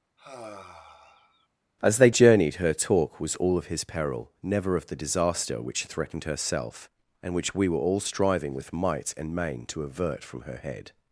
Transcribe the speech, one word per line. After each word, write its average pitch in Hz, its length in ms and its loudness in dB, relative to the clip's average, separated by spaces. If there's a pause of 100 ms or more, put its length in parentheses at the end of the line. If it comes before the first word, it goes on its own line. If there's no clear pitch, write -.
(1800)
As 104 140 4
they 123 140 10
journeyed 110 480 8
her 82 180 2
talk - 460 2
was 80 160 -4
all 90 200 2
of 82 120 -4
his 80 160 -6
peril, 69 480 -6 (100)
never 95 340 0
of 78 120 -2
the 80 80 -8
disaster 78 680 -2
which - 240 -6
threatened 80 380 -6
herself, 69 680 -6 (320)
and 87 140 -6
which - 180 -2
we 95 140 2
were 82 100 2
all 90 220 2
striving 87 560 0
with - 180 -10
might 82 420 -2
and 78 200 -6
main 73 320 -4
to 78 160 -8
avert 73 400 -4
from 62 180 -14
her 64 160 -12
head. 62 340 -12 (200)